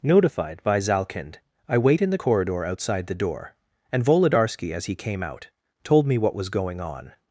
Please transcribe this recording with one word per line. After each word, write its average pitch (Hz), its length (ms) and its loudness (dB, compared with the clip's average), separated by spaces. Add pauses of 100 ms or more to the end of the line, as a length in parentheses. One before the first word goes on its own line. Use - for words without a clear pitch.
Notified 135 600 2
by 104 160 2
Zalkind, 95 560 -2 (340)
I 120 80 2
wait 135 240 4
in 190 100 0
the 190 80 -2
corridor 92 500 0
outside 92 420 -4
the 95 80 -6
door; 87 400 -6 (360)
and 123 140 -2
Volodarsky 135 680 2
as 90 120 -8
he 98 100 -4
came 98 280 -6
out 71 260 -10 (340)
told 151 220 4
me 135 120 0
what 107 180 0
was 95 140 -6
going 92 300 -4
on. 71 340 -12 (180)